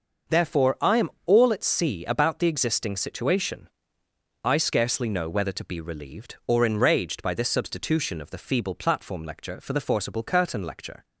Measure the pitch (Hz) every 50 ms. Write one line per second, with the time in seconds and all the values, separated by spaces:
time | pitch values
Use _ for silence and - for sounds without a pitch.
0 | _ _ _ _ _ _ 156 165 170 - - 147 131 131 - _ 143 175 220 240
1 | 202 - - _ _ - 190 226 247 247 220 - - - - - 180 147 101 82
2 | 85 - 120 - 147 160 151 _ 170 170 156 143 - 117 - - - 104 98 -
3 | - - - - 117 131 180 196 - - - - 92 _ _ _ _ _ _ _
4 | _ _ _ _ _ _ _ _ - 123 135 160 - - - 127 117 120 - -
5 | 123 110 104 92 82 82 87 101 101 95 92 - - - 90 82 80 80 82 76
6 | 73 67 71 92 113 - - - _ - 120 120 120 113 110 104 117 151 170 127
7 | 92 80 - - - 92 90 92 120 - - 131 107 - - 117 - - 160 160
8 | - - 92 80 73 - - - - - 135 123 101 95 87 _ - 165 160 -
9 | - - 98 82 80 78 76 - - - 90 - - - 127 143 - - 120 104
10 | - - 95 113 113 - - 180 180 - - 110 92 78 - - - - - -
11 | _ _ _ _